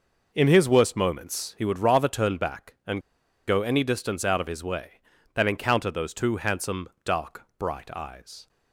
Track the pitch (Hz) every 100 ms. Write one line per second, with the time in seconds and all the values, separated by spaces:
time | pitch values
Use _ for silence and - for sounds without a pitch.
0 | _ _ _ - 143 180 135 127 113 -
1 | 92 71 - - - - 104 92 113 131
2 | 139 - 107 92 82 65 - _ - 101
3 | _ _ _ _ - 98 110 139 127 120
4 | - 98 98 92 85 82 90 87 - _
5 | _ _ _ - 104 101 123 120 101 82
6 | 80 - 120 104 107 95 - 92 87 _
7 | - 85 76 - _ _ 92 69 - 85
8 | 73 64 - - - _ _